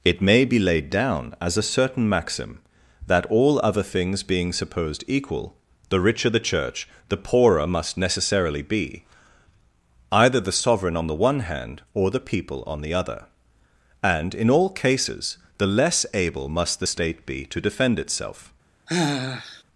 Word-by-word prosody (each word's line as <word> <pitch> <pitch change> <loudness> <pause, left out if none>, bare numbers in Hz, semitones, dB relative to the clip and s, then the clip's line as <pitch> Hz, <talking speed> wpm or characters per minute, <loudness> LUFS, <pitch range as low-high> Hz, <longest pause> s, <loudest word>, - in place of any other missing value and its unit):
It 90 +3 +3
may 105 +7 +7
be 120 -2 +2
laid 85 -8 +1
down - - -1
as 85 +3 -2
a 110 - +2
certain 125 +1 +1
maxim, 95 - -3 0.5
that 90 -1 +2
all 140 +6 +4
other 105 -2 +2
things 95 0 -2
being 90 -2 -1
supposed 85 -3 -4
equal, 140 +1 -4 0.3
the 95 - +2
richer 115 +5 +2
the 115 0 +2
church, - - -3 0.2
the - - -1
poorer 125 -6 +4
must 85 -2 -3
necessarily 75 0 0
be, 105 +8 -4 1.1
either 125 +5 +6
the 95 -4 -4
sovereign 95 -5 +2
on 80 0 -3
the 75 -1 -5
one 135 +1 +3
hand, - - -8
or 95 -1 +1
the - - -2
people - - -6
on 75 0 -8
the 75 +2 -6
other; 90 -1 -4 0.8
and, 85 +4 +1
in 115 +1 +1
all 170 +8 +5
cases, 135 -9 0 0.2
the 100 - +2
less 105 - +3
able 80 -8 -2
must 85 +2 -1
the 95 - -3
state 85 -3 -2
be 65 0 -7
to - - -6
defend 110 +3 +1
itself. - - -6
100 Hz, 160 wpm, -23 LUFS, 85-120 Hz, 1.1 s, may